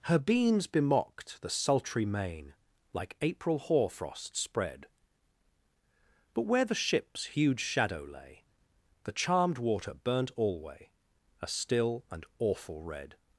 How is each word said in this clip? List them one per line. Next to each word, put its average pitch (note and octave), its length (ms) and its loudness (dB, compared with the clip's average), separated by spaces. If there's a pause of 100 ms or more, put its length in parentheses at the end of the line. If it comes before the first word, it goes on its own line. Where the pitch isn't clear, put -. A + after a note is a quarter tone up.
Her E3 120 4
beams A3 500 4
bemocked - 720 2
the - 80 -8
sultry - 560 0
main, F2+ 480 -4 (400)
Like - 280 -8
April D#3+ 380 -2
hoar C3 300 2
frost - 460 -10
spread; D2 520 -4 (1500)
But A#2 100 -2
where B3 220 2
the G#3+ 80 -2
ship's - 520 -2
huge C#3+ 340 2
shadow G2 440 -2
lay, C#2+ 400 -16 (600)
The - 80 -6
charmed F3+ 460 2
water G#2+ 360 0
burnt B2+ 440 -2
alway E2 520 -2 (520)
A - 60 -6
still A#2 600 -2
and E2 160 -12 (140)
awful F2+ 420 -2
red. D2 340 -12 (240)